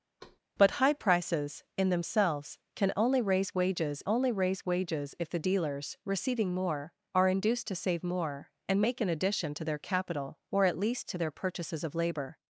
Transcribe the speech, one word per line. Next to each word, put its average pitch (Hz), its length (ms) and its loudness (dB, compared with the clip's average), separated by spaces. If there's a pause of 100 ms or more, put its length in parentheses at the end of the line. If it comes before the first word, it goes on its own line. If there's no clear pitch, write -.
(580)
But 196 140 8
high 277 220 4
prices, 175 680 0 (140)
in 190 120 4
themselves, 175 680 0 (180)
can - 200 2
only 247 260 2
raise 190 320 0
wages 175 520 0
only 247 260 2
raise 190 320 0
wages 170 540 -2
if 170 100 -4
the 170 100 -2
dealers, 156 680 -2
receiving 196 500 0
more, 165 400 -2 (200)
are 185 140 4
induced 202 380 0
to 190 80 -6
save 175 280 -2
more, 165 500 -4 (140)
and 196 140 2
make 233 220 0
an 185 80 0
addition 165 440 -2
to 165 100 -8
their 151 140 -2
capital, 156 600 -4 (120)
or 196 140 2
at 175 140 2
least 226 320 -4
to - 80 -6
their 160 120 0
purchases 170 540 -4
of 156 100 -6
labor. 160 440 -2 (180)